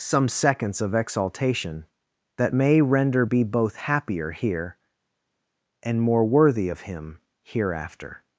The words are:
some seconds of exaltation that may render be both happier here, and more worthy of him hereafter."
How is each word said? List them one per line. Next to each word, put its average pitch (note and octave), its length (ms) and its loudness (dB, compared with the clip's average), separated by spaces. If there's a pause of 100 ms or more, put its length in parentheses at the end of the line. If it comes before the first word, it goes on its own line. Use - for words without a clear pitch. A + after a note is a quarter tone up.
some C3+ 240 2
seconds A#2 540 0
of G2+ 140 -2
exaltation G2+ 880 -4 (520)
that B2 180 0
may C#3+ 280 4
render C3+ 440 2
be B2 200 2
both A2 340 0
happier G2 520 -4
here, F2 480 -6 (1040)
and A#2 180 -2
more A#2 240 4
worthy A#2 460 4
of E2+ 140 -6
him D#2+ 360 -12 (240)
hereafter." E2 800 -6 (160)